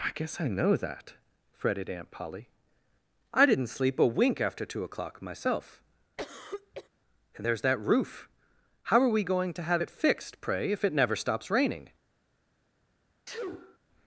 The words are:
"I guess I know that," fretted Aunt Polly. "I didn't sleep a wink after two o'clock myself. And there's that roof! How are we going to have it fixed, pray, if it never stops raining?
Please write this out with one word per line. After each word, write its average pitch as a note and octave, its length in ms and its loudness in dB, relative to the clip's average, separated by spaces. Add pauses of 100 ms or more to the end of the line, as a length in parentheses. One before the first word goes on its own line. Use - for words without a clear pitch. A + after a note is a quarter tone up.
"I - 140 -4
guess - 260 -6
I D#3 60 0
know B2 300 4
that," - 360 -6 (380)
fretted G2 360 0
Aunt F2 220 -8
Polly. F#2 400 -10 (840)
"I C4 100 8
didn't D#3 220 2
sleep C3 320 0
a D3 80 8
wink G3 340 2
after G#2 240 0
two G#2+ 180 -4
o'clock - 380 -8
myself. - 640 -4 (1500)
And G#2 100 -6
there's A2+ 180 0
that C3 180 0
roof! F3+ 500 0 (540)
How B3 180 4
are C4 80 4
we G#3+ 140 2
going F3+ 320 0
to E3+ 80 -6
have D#3 200 0
it D3+ 80 -4
fixed, - 520 0
pray, G#2 300 -2
if G#3 140 -2
it F3 80 0
never B2 220 4
stops - 340 -4
raining? E3+ 400 0 (2250)